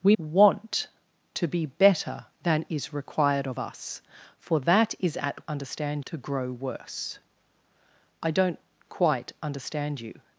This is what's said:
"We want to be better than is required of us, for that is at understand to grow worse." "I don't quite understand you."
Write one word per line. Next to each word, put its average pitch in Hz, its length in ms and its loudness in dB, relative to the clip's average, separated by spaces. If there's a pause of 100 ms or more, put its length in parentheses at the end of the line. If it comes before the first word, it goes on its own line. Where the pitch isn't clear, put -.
"We 202 140 6
want 165 680 2 (460)
to 170 140 -2
be 165 180 0
better 131 600 2 (160)
than 160 260 2
is - 240 -6
required 143 540 0
of 131 140 -6
us, - 440 -10 (360)
for 156 220 0
that 185 400 4
is 165 160 0
at - 320 -6
understand 147 580 -4
to 160 120 -8
grow 127 340 -4
worse." - 680 -8 (1000)
"I 160 100 0
don't 185 280 0 (300)
quite 147 420 0 (100)
understand 147 580 -4
you." 113 200 -12 (180)